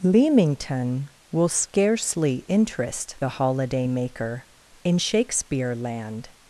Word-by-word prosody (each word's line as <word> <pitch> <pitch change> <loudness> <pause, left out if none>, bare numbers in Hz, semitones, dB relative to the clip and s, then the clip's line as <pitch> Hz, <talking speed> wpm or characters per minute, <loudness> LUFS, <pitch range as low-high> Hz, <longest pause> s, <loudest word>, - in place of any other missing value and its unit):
LEAMINGTON 145 - +3 0.2
will 170 +1 +3
scarcely 200 - +1
interest 190 - -1
the 135 - -1
holiday 130 0 -1
maker 125 -1 -4 0.4
in 175 0 +3
Shakespeare 155 - 0
land. 115 -1 -8
135 Hz, 90 wpm, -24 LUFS, 125-180 Hz, 0.4 s, LEAMINGTON